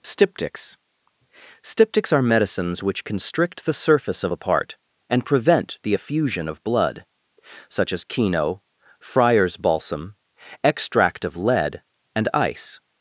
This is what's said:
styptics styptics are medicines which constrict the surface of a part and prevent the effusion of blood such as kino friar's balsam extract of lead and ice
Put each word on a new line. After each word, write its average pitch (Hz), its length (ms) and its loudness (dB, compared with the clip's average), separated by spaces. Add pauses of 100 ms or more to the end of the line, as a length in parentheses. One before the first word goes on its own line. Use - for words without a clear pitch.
styptics - 720 -2 (840)
styptics - 480 2
are 143 100 4
medicines 101 600 2
which 98 220 -2
constrict - 640 -4
the 156 80 0
surface - 500 0
of 90 100 -2
a 87 60 -4
part - 400 -2 (320)
and 123 160 2
prevent 139 580 2
the 104 100 0
effusion 113 560 -2
of 78 160 -10
blood 104 420 -2 (640)
such - 240 -2
as 90 120 -6
kino 92 560 -2 (380)
friar's 117 580 2
balsam 82 580 -2 (480)
extract 110 600 0
of 82 120 -6
lead 92 440 0 (340)
and 110 180 0
ice - 460 -2 (220)